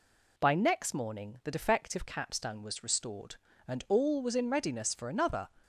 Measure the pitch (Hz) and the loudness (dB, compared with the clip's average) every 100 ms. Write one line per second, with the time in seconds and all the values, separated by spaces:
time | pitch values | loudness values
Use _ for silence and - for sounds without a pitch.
0 | _ _ _ _ 143 156 269 - - 147 | _ _ _ _ 4 6 4 2 -2 -2
1 | 110 107 104 123 - 151 - 220 - 185 | -4 -6 -10 -8 -6 -2 2 2 2 -6
2 | - - 127 - 120 107 104 - 117 - | -4 -6 -6 -6 -6 -8 -8 -8 -2 -2
3 | 123 101 - - _ - - 127 - 208 | -2 -10 -12 -16 _ -20 -8 -8 2 4
4 | 294 285 247 247 240 285 185 117 107 - | 4 2 0 -2 0 0 -2 -2 -4 -4
5 | 120 190 330 107 - _ | -4 -2 0 -2 -6 _